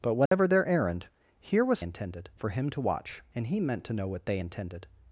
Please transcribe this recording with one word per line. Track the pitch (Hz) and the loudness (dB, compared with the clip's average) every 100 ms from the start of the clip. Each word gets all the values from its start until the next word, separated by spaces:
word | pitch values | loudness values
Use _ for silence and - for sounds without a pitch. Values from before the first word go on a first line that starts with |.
But | 120 | 0
whatever | 117 139 190 185 | 2 4 4 6
their | 190 | 4
errand, | - 170 98 87 - _ _ _ | 4 2 2 -2 -8 _ _ _
here | - 202 | 0 2
was | 254 240 | 4 0
intended | 85 - 98 90 87 | -2 -6 -8 -8 -14
for | - 110 | -6 -2
him | 98 139 | 0 -2
to | 143 | 0
watch, | 113 82 - - _ | 0 0 -4 -16 _
and | 120 117 | -6 -2
he | 208 | 0
meant | 160 107 - | 0 -2 -2
to | |
know | 110 95 | -4 -2
what | 92 - | -4 -2
they | 98 | -2
intended. | 85 - 90 85 - - - | -2 -6 -8 -10 -16 -20 -20